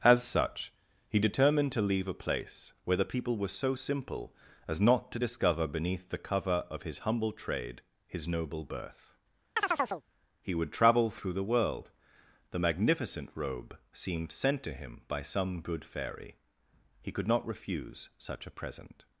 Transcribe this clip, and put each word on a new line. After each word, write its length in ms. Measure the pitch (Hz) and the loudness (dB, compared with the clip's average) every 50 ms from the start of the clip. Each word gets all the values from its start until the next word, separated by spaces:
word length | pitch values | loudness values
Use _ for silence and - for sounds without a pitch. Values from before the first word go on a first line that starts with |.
| - | 10
As 200 | 123 123 123 - | 8 8 8 4
such 500 | - - 85 65 - - - - - _ _ _ _ _ _ _ _ | 2 2 2 2 2 -4 -10 -12 -12 _ _ _ _ _ _ _ _
he 100 | - 107 | 2 4
determined 520 | 101 107 - - 135 143 151 151 143 139 - | 4 4 4 4 4 4 4 4 0 0 0
to 80 | 120 | 0
leave 260 | 104 98 98 95 90 | 2 2 2 2 2
a 160 | 95 87 - - | -2 -4 -4 -2
place 500 | - 73 64 - - - - - - - _ _ | -2 -2 -2 -2 -6 -10 -12 -12 -12 -16 _ _
where 140 | 90 92 | 0 2
the 140 | 90 95 92 | 2 2 0
people 240 | - 127 120 123 120 | 0 -2 0 0 -2
were 140 | 104 101 95 | 0 -2 -4
so 260 | - - - 131 135 | -2 -2 0 0 0
simple 640 | 123 - - 143 139 127 - 78 62 58 - _ _ - - - _ _ | 0 -2 -2 -2 -2 -2 -4 -6 -6 -6 -8 _ _ -20 -20 -20 _ _
as 140 | - 82 80 | -4 0 4
not 300 | 101 117 127 120 - - - | 6 6 6 6 4 -6 -2
to 60 | |
discover 500 | 120 123 110 - - - 90 80 80 80 | -2 -2 -2 0 2 4 4 4 4 0
beneath 420 | 76 73 80 80 87 92 90 - _ | 0 0 -2 0 0 -2 -4 -4 _
the 80 | - | -8
cover 480 | 85 - - 101 98 - 95 90 87 - - | -6 -2 -2 -2 0 2 0 0 0 -2 -4
of 140 | 73 78 - | -10 -8 -6
his 160 | 82 73 - | -8 -8 -4
humble 320 | - 107 117 117 110 110 | -2 -2 0 0 -2 -2
trade, 500 | - - - - 76 65 62 60 60 - _ _ _ _ _ | -4 -6 -6 -4 -4 -4 -4 -6 -10 -12 _ _ _ _ _
his 200 | _ - 85 76 | _ -8 -6 -4
noble 380 | 82 85 82 82 73 82 80 78 | -2 -2 -2 -2 -2 -4 -6 -6
birth. 500 | 69 62 60 52 50 - - - - _ _ _ _ _ _ _ _ _ - 415 359 339 - 262 - 196 156 _ _ _ _ _ _ _ _ | -6 -8 -8 -8 -10 -14 -20 -20 -20 _ _ _ _ _ _ _ _ _ -4 -2 0 0 -2 -2 -2 -4 -8 _ _ _ _ _ _ _ _
He 140 | _ 98 87 | _ -2 0
would 180 | 82 82 73 - | 0 0 -2 2
travel 380 | - 113 117 117 120 117 110 | 6 6 6 8 6 2 2
through 220 | 101 - - 95 87 | -2 -4 -4 -2 -2
the 160 | 95 98 104 | -2 0 2
world. 420 | 120 120 104 78 65 58 - - _ _ _ _ _ - _ _ _ _ _ _ | 2 2 2 2 0 -4 -8 -14 _ _ _ _ _ -20 _ _ _ _ _ _
The 100 | - 90 | -2 2
magnificent 680 | 87 85 78 87 104 135 165 - 127 107 - - 71 - - | 2 2 2 4 4 4 4 2 0 -4 -4 -6 -8 -8 -6
robe 420 | 80 76 69 65 62 58 - - - _ _ - | -4 -2 -2 -2 -4 -8 -12 -18 -20 _ _ -10
seemed 380 | - - 95 87 82 82 78 | -6 -4 -2 -2 -2 -2 -4
sent 320 | - - - 135 147 139 - | -2 0 2 2 0 0 -4
to 100 | 82 69 | -8 -8
him 280 | 67 71 62 58 - - | -8 -10 -12 -12 -16 -6
by 140 | _ 73 73 | _ -4 -4
some 400 | 69 - - 98 92 92 90 87 | -2 -2 -2 0 0 0 -4 -4
good 240 | 78 - 85 80 - | -4 -4 -4 -4 -4
fairy. 500 | - - 76 67 60 - - - - - _ _ _ _ _ _ _ _ _ _ _ _ _ | -8 -6 -6 -6 -4 -6 -8 -12 -14 -16 _ _ _ _ _ _ _ _ _ _ _ _ _
He 100 | - 98 | -8 -6
could 160 | - - 90 | -4 -2 2
not 180 | 101 117 117 - | 2 2 2 2
refuse 640 | 104 107 - - - 92 76 65 57 57 - - - _ | -2 -8 -6 -4 -4 -4 -4 -4 -6 -12 -14 -16 -16 _
such 300 | _ - - 67 - - | _ -8 -8 -8 -8 -8
a 40 | 87 | -14
present. 540 | - - - 69 - - - - - - - _ _ _ | -10 -8 -8 -6 -6 -8 -12 -16 -20 -20 -20 _ _ _